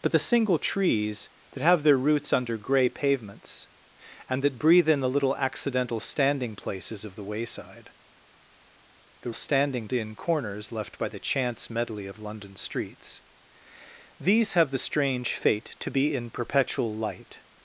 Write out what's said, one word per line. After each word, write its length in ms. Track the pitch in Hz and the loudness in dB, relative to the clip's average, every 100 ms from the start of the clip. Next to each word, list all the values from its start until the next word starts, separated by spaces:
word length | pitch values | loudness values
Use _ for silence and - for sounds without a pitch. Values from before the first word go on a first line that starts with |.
But 100 | 160 | 2
the 80 | 156 | 2
single 380 | - 233 208 165 | 4 4 4 2
trees 720 | - 196 190 110 104 104 - - - | 0 0 2 2 0 -2 -4 -10 -14
that 120 | 131 | -2
have 200 | 147 175 | 2 4
their 140 | 147 135 | 6 6
roots 360 | 139 151 - | 4 2 2
under 240 | 131 117 113 | 0 0 -4
grey 320 | 110 135 127 | 0 2 2
pavements, 760 | - 143 135 104 104 - - - - - - - - - | 0 0 0 -2 -10 -6 -6 -6 -12 -20 -20 -20 -20 -4
and 140 | 131 | 0
that 160 | 139 123 | 0 2
breathe 300 | 156 175 156 | 6 6 6
in 120 | 143 | 2
the 80 | 131 | 2
little 260 | 135 135 | 2 2
accidental 640 | 131 131 - 143 127 123 113 | 0 -2 -2 -2 -2 -2 -2
standing 560 | - - 139 143 120 | -2 2 2 2 -4
places 500 | 104 - 98 - 107 | -6 -6 -6 -6 -6
of 100 | 107 | -8
the 80 | 95 | -8
wayside, 680 | 98 107 117 - 92 107 110 - - - - - - - - - - - - _ | -6 -4 -2 -4 -6 -16 -20 -20 -20 -20 -20 -20 -20 -20 -20 -20 -20 -20 -20 _
the 80 | 120 | -6
standing 560 | 113 - 139 143 127 107 | -4 0 2 2 -2 -2
in 240 | 123 107 110 | -2 -4 -6
corners 560 | - 156 113 101 104 | -2 -2 -2 -4 -4
left 260 | 110 104 - | -4 -6 -4
by 100 | 110 | -6
the 120 | 98 | -4
chance 500 | - 139 123 117 - | -4 -2 -2 -2 -4
medley 360 | 117 117 107 98 | -2 -4 -4 -8
of 140 | 98 | -8
London 360 | 107 107 101 98 | -10 -8 -10 -8
streets 680 | - 135 101 120 - - - - - - - - - - - - | -4 -4 -6 -6 -8 -8 -10 -20 -20 -20 -20 -20 -20 -20 -20 -4
these 360 | 143 226 220 | 2 4 4
have 160 | 175 147 | 4 2
the 80 | 131 | 2
strange 560 | - 151 139 127 120 | 0 2 0 0 -4
fate 420 | - 143 107 - - | 0 2 2 -4 -8
to 120 | - | -2
be 260 | 131 147 135 | 0 0 0
in 140 | 120 | -6
perpetual 640 | - 117 139 131 - 117 107 | -6 0 2 2 0 -2 -2
light. 460 | 110 92 117 - - - | -4 -6 -14 -20 -20 -20